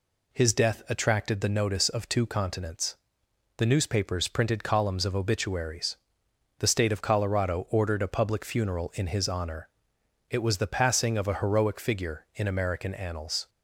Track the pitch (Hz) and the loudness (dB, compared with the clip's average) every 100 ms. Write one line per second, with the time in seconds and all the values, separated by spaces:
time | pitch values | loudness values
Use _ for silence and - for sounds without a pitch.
0 | _ _ _ - 123 110 113 107 - 117 | _ _ _ 2 2 4 2 0 -6 0
1 | - 107 - 104 101 104 104 95 - 117 | 2 2 0 -2 0 0 0 0 -2 -2
2 | - 123 117 104 92 - 85 101 - - | -2 -2 0 -2 -2 -4 -10 -6 -8 -8
3 | _ _ _ _ _ - 113 147 - 110 | _ _ _ _ _ -2 2 2 2 0
4 | 95 90 - - 113 113 - 107 104 92 | 0 -2 -2 0 0 0 2 2 2 0
5 | 98 95 95 113 - 90 80 80 - - | 0 0 0 0 -2 -4 -6 -6 -6 -8
6 | _ _ _ _ _ _ 107 - 113 104 | _ _ _ _ _ _ 2 4 4 2
7 | - 104 101 104 92 85 - 110 104 104 | 2 2 4 2 2 -2 2 2 2 0
8 | 98 - 107 107 - 120 101 87 87 - | 0 0 0 -2 -2 -2 0 -2 -4 -4
9 | 92 104 95 90 85 80 - _ _ _ | -2 -2 -2 -2 -4 -8 -12 _ _ _
10 | _ _ _ 127 113 104 104 - 127 - | _ _ _ -2 0 0 -2 2 2 2
11 | 117 110 98 95 104 107 107 - - 101 | 0 0 0 0 2 4 2 0 -4 -2
12 | 87 76 _ - 104 95 92 87 95 95 | -4 -6 _ -4 -2 0 -2 -2 -6 -6
13 | 90 80 78 - - _ | -8 -8 -6 -8 -8 _